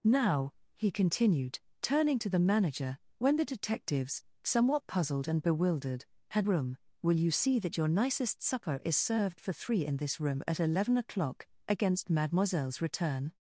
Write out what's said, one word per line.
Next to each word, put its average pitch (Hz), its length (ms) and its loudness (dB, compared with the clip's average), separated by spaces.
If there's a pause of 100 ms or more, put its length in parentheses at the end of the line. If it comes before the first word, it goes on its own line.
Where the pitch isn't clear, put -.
Now," 202 480 2 (220)
he 214 160 0
continued, 170 680 2 (240)
turning 302 360 2
to 214 100 -4
the 175 100 2
manager, 175 580 0 (200)
when 277 180 2
the 311 80 0
detectives, 151 800 -4 (200)
somewhat 254 440 2
puzzled 143 400 -2
and 156 140 0
bewildered, 156 640 0 (240)
had 185 180 0
room, 151 360 0 (240)
"will 170 140 2
you 165 160 2
see 262 280 0
that 185 180 -4
your 156 100 2
nicest 226 540 0
supper - 420 -2
is - 140 0
served 208 420 0
for - 140 -4
three 190 320 -2
in 143 100 -2
this 143 240 -4
room 139 260 -2
at 165 140 -2
eleven 185 380 2
o'clock, 185 500 -4 (220)
against 190 400 0
Mademoiselle's 160 720 0
return? 151 500 -4 (220)